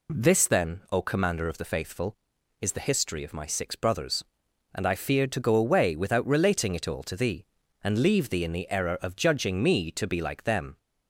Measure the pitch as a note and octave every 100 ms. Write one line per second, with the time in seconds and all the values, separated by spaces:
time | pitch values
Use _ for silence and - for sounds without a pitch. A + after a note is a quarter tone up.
0 | - D3 B2 F#3 - G2 E2 F#2 _ F#2+
1 | - G2 F2+ E2+ E2 - E2 E2 - -
2 | F#2 - _ _ _ _ G2+ - - C3+
3 | - D#2 D2 D#2 D2+ - - - A2+ A2
4 | C2 - - _ _ _ _ - F#2 G2
5 | - C3+ C3+ C3 B2 A2 A2+ F#3 G#2 D#2
6 | G2 A#2+ A2 D3 F#3+ G3 G#2+ F2 - C2+
7 | - F#2 B2 D#2+ - _ _ _ G2+ G#2+
8 | D#3+ G#3 C3+ F2+ E2 E2+ E2+ G2 F2 F2
9 | F#2+ F#2 E3+ D3 G#2 F#2 C#3+ C3+ E2 -
10 | G2 F2 D2+ D2 - G#2 C#2 - _ _